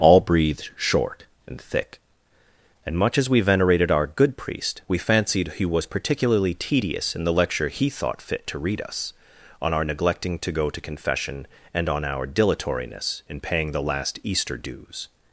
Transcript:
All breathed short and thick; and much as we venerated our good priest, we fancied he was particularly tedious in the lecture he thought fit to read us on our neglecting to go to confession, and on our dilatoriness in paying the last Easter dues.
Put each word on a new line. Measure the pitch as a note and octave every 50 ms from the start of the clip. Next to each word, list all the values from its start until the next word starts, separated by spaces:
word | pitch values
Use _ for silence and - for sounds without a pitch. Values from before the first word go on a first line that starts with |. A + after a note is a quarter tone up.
All | D#2+ D#2+ F2 F#2
breathed | F#2+ - E2+ E2 D#2 D#2 D2 - - - -
short | - - - - - A#1+ - - _ - _ _ _ _
and | - - -
thick; | - - - - - _ - _ _ _ _ _ _ _ _ _ _ _ _ _ _ _ _ _ _
and | - D#2
much | F2+ F#2+ - - C#3+
as | C3 B2+
we | C3 A#2+
venerated | F#2+ G2 G2 F#2+ F#2 F2+ F2+ F2 F2 E2
our | D#2+ D2+ D2+
good | D2+ - - C3+ C#3+ C3
priest, | - - - - - - - - - _
we | - F#2+
fancied | E2+ - - A2 A2 G#2 - - G2 F2 E2 -
he | - G2
was | F2 E2+ E2 D#2
particularly | - - G2 - - D3+ - C3 A#2+ A2+ G#2 G2 F#2 F2+
tedious | - - - D3 C3 G#2+ E2+ - - - - -
in | - E2
the | E2+
lecture | E2+ F2 F2 - - - D2+
he | - - - C#3 C#3+
thought | - - - B1 - -
fit | - - - - -
to | - - C#2+
read | C#2+ F3+ G#3+ -
us | - - - - - - - _ _ _ _ - - - - _
on | - E2
our | E2 D#2
neglecting | D#2+ D2+ D2+ D2+ E2+ F2 E2 - - F#2 F2 E2
to | - F2+
go | D#2+ D#2 D2+ D2+
to | - -
confession, | - - D2+ - - D2+ C2+ - - - C#2 C#2 C2+ - - - - - -
and | F2 E2+ D#2
on | D2 D2 D2+
our | C#2+ C2+ C2+ C#2+
dilatoriness | C#2 C#2 A2 A2 G2 E2 - - D2+ C2+ B1 B1 A#1 G#1+ G#1 - - - - _ -
in | D2+ C#2+
paying | - - F2 E2 D#2 D2+
the | D2 D2+
last | C#2+ D2 C#2 C#2 C#2 - - -
Easter | - - F#2+ - - - C2+
dues. | B1 - C2+ A#1 - - _ - - - - _ _ _ _